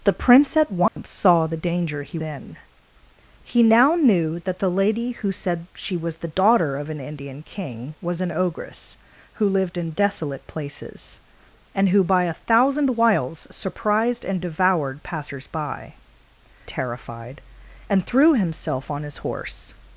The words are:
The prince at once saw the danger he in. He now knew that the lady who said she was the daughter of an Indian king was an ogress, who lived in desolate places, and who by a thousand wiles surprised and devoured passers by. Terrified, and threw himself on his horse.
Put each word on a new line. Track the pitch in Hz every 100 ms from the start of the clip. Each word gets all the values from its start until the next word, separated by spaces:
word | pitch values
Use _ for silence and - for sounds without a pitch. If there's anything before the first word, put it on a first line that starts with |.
The | -
prince | 185 - 247 294 311
at | 302
once | 180 175 - -
saw | - 190 170
the | 160 160
danger | 170 175 165 147
he | 143 160
in. | 156 143 143 160 - _ _ _ _ _ _ -
He | - 240
now | 226 220 277
knew | 349 277 185 160 170
that | 190 180
the | 190
lady | 180 196 214 240
who | 240 196
said | 185 185 175 170
she | - - 180
was | 165 160
the | 165
daughter | 185 196 233 151 139
of | 147
an | 156
Indian | 135 147 139 135
king | - - 156 113 131 156
was | 175 175
an | 180
ogress, | 160 180 160 - - - - _ - -
who | - 202
lived | 190 185 175
in | 165
desolate | 156 202 - 147 139 -
places, | 160 147 - - - - - _ _ - _ _
and | - 196
who | 196
by | 175 185
a | 175
thousand | 160 - 226 269 277 277 226
wiles | 226 175 131 165 -
surprised | - 185 - 214 208 233 240
and | - 185
devoured | 170 156 185 175 139 135
passers | - 165 - 139 -
by. | 160 147 - - - - _ _ _ _ -
Terrified, | - - 127 120 - 117 117 143 - - - - -
and | 196
threw | - 247 320
himself | 269 175 - - 131 -
on | 147
his | 147 -
horse. | 135 101 - - - - -